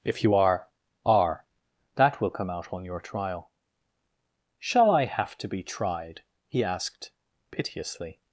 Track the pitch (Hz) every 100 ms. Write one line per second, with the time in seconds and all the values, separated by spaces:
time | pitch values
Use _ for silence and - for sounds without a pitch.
0 | - - 110 101 95 90 - _ _ _
1 | - 110 85 78 _ _ _ _ _ -
2 | 139 - 107 - 95 87 - 92 92 90
3 | - 107 95 87 - _ _ _ _ _
4 | _ _ _ _ _ _ - 247 226 165
5 | 127 - - - 104 95 - - 101 85
6 | 82 85 _ _ _ 127 101 90 - _
7 | - _ _ _ _ - - - - -
8 | 85 - _